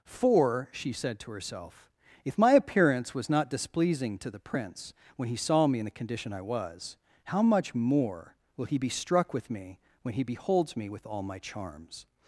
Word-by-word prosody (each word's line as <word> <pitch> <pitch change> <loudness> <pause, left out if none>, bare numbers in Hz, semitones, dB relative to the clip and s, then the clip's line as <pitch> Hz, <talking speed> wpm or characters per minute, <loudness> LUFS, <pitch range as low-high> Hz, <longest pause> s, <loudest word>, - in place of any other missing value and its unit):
"For," 135 - +3
she 135 - -6
said 120 -3 -5
to 115 - -12
herself, 100 -5 -11 0.4
"if 135 - -6
my 230 +5 +8
appearance 155 - +5
was 130 0 -5
not 150 -3 +2
displeasing 135 - -1
to - - -8
the - - -15
prince - - -7 0.2
when 125 -3 -5
he 120 - -3
saw 155 +6 +4
me 130 -4 +2
in 110 - -4
the 105 - -7
condition 115 -2 -7
I 95 - -8
was, 90 - -6 0.3
how 195 +6 0
much 210 - +4
more 120 - 0 0.2
will - - -5
he 145 - -1
be 130 -1 -2
struck 180 +9 +1
with 130 -2 -5
me 95 -4 -9 0.2
when 125 - -6
he 135 - 0
beholds 155 +7 -1
me 105 -3 -6
with 105 0 -12
all 105 -2 -7
my 95 -1 -8
charms." 85 -6 -12
125 Hz, 195 wpm, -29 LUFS, 105-150 Hz, 0.4 s, my